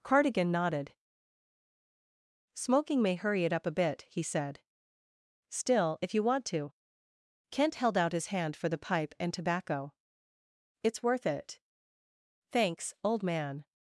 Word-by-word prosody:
Cardigan 265 -11 +5
nodded. 170 -5 0 1.6
"Smoking 275 +1 +3
may 185 -4 +3
hurry 200 -1 +1
it 165 - +1
up 165 +1 -1
a 175 - 0
bit," 160 -3 0
he 170 - -4
said. 150 -3 -3 0.9
"Still, 190 -11 +2
if 180 +2 -4
you 215 - +4
want 250 +3 +2
to" 150 -5 -2 0.8
Kent 305 +3 +2
held 230 -5 +2
out 170 -1 +3
his 170 +1 -1
hand 170 -7 -2
for 170 - -2
the 165 0 -2
pipe 155 -2 -1
and 175 0 -2
tobacco. 170 -5 -2 0.9
"It's 225 0 0
worth 245 +1 +1
it. - - -3 0.9
Thanks, 220 - +1
old 215 0 +1
man." 150 -5 -2
180 Hz, 140 wpm, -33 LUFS, 165-225 Hz, 1.6 s, Cardigan